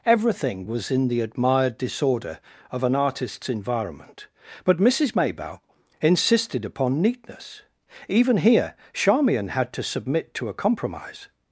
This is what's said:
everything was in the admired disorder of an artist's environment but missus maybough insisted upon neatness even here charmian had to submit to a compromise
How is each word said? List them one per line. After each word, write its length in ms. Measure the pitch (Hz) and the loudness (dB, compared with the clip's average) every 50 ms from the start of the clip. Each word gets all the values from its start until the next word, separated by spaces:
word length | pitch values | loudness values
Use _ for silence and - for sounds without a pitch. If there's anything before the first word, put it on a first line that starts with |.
| _ | _
everything 600 | 240 233 214 220 240 196 - - 127 98 92 92 | 4 4 4 4 0 0 0 -2 -4 -4 -4 -6
was 240 | 101 113 120 98 - | -4 -4 -6 -2 0
in 180 | 135 131 135 | 0 0 2
the 120 | 123 120 117 | 2 0 -2
admired 560 | 113 110 _ 131 123 127 131 131 131 127 113 | -2 -4 _ 0 2 2 4 4 2 0 -2
disorder 640 | - 131 117 - - 151 135 127 113 - 82 78 - _ - - - - - | -4 -6 -6 -4 -2 0 0 0 -2 -4 -8 -10 -12 _ -20 -20 -20 -16 -10
of 120 | - 127 127 | -6 -2 0
an 120 | 123 131 | 0 2
artist's 540 | 139 143 139 131 - 135 104 - - - - | 2 0 0 -2 -4 -8 -8 -8 -10 -6 -4
environment 800 | 123 107 98 120 120 117 107 87 76 71 - - - - - _ _ _ _ - - - _ | -4 -4 -2 -4 -4 -2 -4 -6 -8 -12 -18 -20 -20 -20 -20 _ _ _ _ -20 -20 -4 _
but 160 | - 180 160 | 0 2 4
missus 380 | 190 247 247 - 311 226 - | 4 2 4 2 -2 0 0
maybough 440 | 190 156 107 82 76 76 80 98 - _ _ _ _ _ _ _ _ | 0 0 0 -2 -6 -10 -12 -12 -14 _ _ _ _ _ _ _ _
insisted 640 | - 160 180 - - - 226 220 - - - 120 101 | 2 4 4 4 4 2 2 2 2 -2 -6 -6 -6
upon 380 | 98 - - 135 127 131 151 | -6 -4 -2 0 0 2 2
neatness 600 | 180 233 247 - - - - - - - - - _ _ _ _ _ _ - - - - | 0 0 0 -2 -14 -20 -20 -18 -18 -20 -20 -20 _ _ _ _ _ _ -20 -20 -8 0
even 300 | 190 226 247 254 240 175 | 2 2 4 4 2 4
here 380 | 147 220 247 170 92 - - _ - - - | 6 6 6 6 2 0 -8 _ -20 -14 -8
charmian 540 | - - 185 226 294 302 226 143 110 101 92 | 0 2 4 4 4 4 2 2 0 -2 -2
had 240 | - 131 127 - | 0 -2 -2 -2
to 100 | - - | -4 -8
submit 540 | 117 - - 123 107 127 143 165 - _ _ | -8 -6 -6 -6 -4 -2 -2 -2 -2 _ _
to 140 | - 123 107 | -8 -6 -6
a 40 | 95 | -8
compromise 760 | - - 208 240 - - 101 82 78 - - - - - - _ _ _ _ | -2 0 0 0 0 -2 -6 -6 -8 -12 -14 -16 -18 -20 -20 _ _ _ _